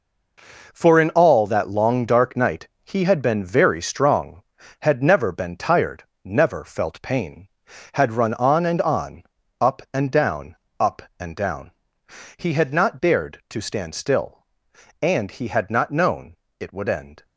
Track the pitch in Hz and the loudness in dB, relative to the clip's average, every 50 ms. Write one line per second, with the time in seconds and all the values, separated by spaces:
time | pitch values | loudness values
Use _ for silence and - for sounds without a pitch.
0 | _ _ _ _ _ _ _ _ - - - - - - _ - - 170 160 160 | _ _ _ _ _ _ _ _ -20 -20 -20 -20 -20 -20 _ 2 4 6 6 6
1 | 156 160 - 165 175 170 143 113 107 98 110 104 95 - 101 104 107 117 123 127 | 4 4 4 4 6 6 6 4 2 2 0 0 0 0 0 0 2 2 2 0
2 | 120 110 120 120 123 - - 123 127 107 82 - - _ _ _ _ - - 196 | 0 2 4 4 4 2 0 -2 0 0 -2 -6 -14 _ _ _ _ -6 -4 -2
3 | 180 180 196 151 123 127 110 104 95 90 98 135 180 156 87 80 - - - - | 2 2 0 0 0 -2 -2 -2 -4 0 2 2 4 4 2 -2 -8 -10 -4 0
4 | 135 143 123 90 71 73 82 87 _ _ _ _ - - - _ - 151 143 120 | 2 2 2 0 -2 -8 -16 -20 _ _ _ _ -20 -20 -20 _ 0 0 0 2
5 | 135 151 196 175 120 95 82 - 92 87 87 - - - 170 170 107 71 69 - | 4 2 4 2 2 -4 -4 -6 -8 -8 -8 -8 -2 0 0 0 0 -2 -6 -14
6 | - _ _ _ _ 90 95 127 160 147 - 82 - - - - 90 82 - - | -20 _ _ _ _ -4 0 0 0 0 -2 -10 -12 -10 -6 -4 -4 -4 -6 -12
7 | - - 127 131 95 73 71 82 98 _ _ _ _ _ - - - - - - | -8 -4 -4 -4 -4 -6 -12 -18 -20 _ _ _ _ _ -20 -20 -20 -8 0 0
8 | 139 117 110 120 117 110 113 - 120 135 151 165 175 170 170 165 - 160 135 98 | 0 0 2 0 0 0 0 0 0 2 2 2 0 0 -2 -2 -2 -2 -2 -2
9 | 71 69 71 82 _ _ _ _ _ _ _ _ 120 123 - - - _ - 135 | -4 -8 -14 -20 _ _ _ _ _ _ _ _ 0 0 0 -2 -20 _ -4 -4
10 | 143 135 135 151 143 107 80 73 69 73 87 _ _ _ _ _ 110 104 - - | -4 2 2 2 2 2 -4 -6 -12 -16 -20 _ _ _ _ _ -2 -2 -2 -6
11 | - _ _ _ 90 82 82 - 101 95 78 69 67 - _ _ _ _ _ _ | -20 _ _ _ -12 -12 -6 -4 -4 -4 -4 -8 -12 -18 _ _ _ _ _ _
12 | _ _ - - - - - _ - 175 143 151 160 131 135 165 190 175 - 135 | _ _ -20 -20 -20 -20 -18 _ -6 -4 0 0 -2 0 0 0 0 0 -2 -2
13 | - 175 147 98 78 73 - - _ _ - 117 98 - - 110 90 82 - - | 0 2 2 2 0 -6 -14 -20 _ _ -10 -8 -8 -6 -6 -6 -8 -8 -10 -8
14 | - - 135 107 60 - _ _ _ _ _ _ _ _ _ _ - _ _ _ | -2 0 0 0 0 -4 _ _ _ _ _ _ _ _ _ _ -20 _ _ _
15 | - 165 185 135 101 95 - - 123 110 - 117 101 87 110 120 143 - 143 156 | -2 0 0 0 -2 -6 -8 -8 -8 -2 -2 -2 -2 0 0 -2 0 0 0 0
16 | 180 160 90 67 65 80 85 _ _ _ _ _ - - - 92 101 110 98 76 | 0 0 -2 -4 -10 -18 -20 _ _ _ _ _ -14 -12 -10 -6 -4 -4 -4 -4
17 | 69 71 73 - _ _ _ | -6 -16 -20 -20 _ _ _